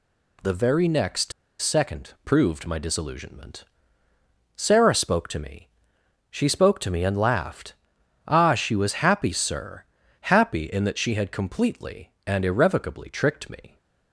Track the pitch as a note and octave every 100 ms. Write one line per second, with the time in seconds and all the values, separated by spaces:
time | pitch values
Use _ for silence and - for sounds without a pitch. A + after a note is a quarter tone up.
0 | _ _ _ _ G2 F#2 A#2 D3+ F3 D3+
1 | F#2+ - - - _ - - D#3 C#3+ C#2+
2 | - - - D3 G#2+ D#2 E2+ D#2+ D#2+ -
3 | D2+ B1+ - - C#2 - - _ _ _
4 | _ _ _ _ _ - - G#3+ A3+ C3+
5 | - E2+ - D#2 C#2 C2+ _ _ _ _
6 | _ _ _ - C#3+ - F#3+ G3 G2+ F2
7 | F#2 G2+ A2 A2+ C#2 - - _ _ _
8 | _ _ - D#3+ E3+ A#2+ - G#2 G2+ -
9 | D#3+ G3+ B2+ - - D2 G2 F2+ _ _
10 | _ _ - F#3 - D#2+ D#2 G2 G2+ -
11 | - G#2+ G2+ - F#2+ - A#3 - - -
12 | - _ - G2 F#2+ F#2+ F3+ E3 - C#2+
13 | A#1+ - C3+ - - - - _ _ _
14 | _